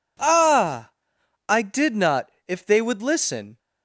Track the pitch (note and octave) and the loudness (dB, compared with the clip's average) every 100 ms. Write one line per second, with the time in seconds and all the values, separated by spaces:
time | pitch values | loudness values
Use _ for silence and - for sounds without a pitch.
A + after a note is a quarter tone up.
0 | _ _ C#4+ E4 D#4+ C#4 F3 B2 A2+ _ | _ _ 0 4 4 4 2 -4 -12 _
1 | _ _ _ _ - A3 G3+ B3+ D#4 G#3+ | _ _ _ _ -2 -2 0 -2 -2 2
2 | F3 C3+ - _ - F3+ - G#3 A3+ G#3+ | 0 0 -4 _ -10 -10 0 2 2 -4
3 | B3 E4 - B2 G#2 B2 _ _ | -2 -2 -4 -6 -12 -20 _ _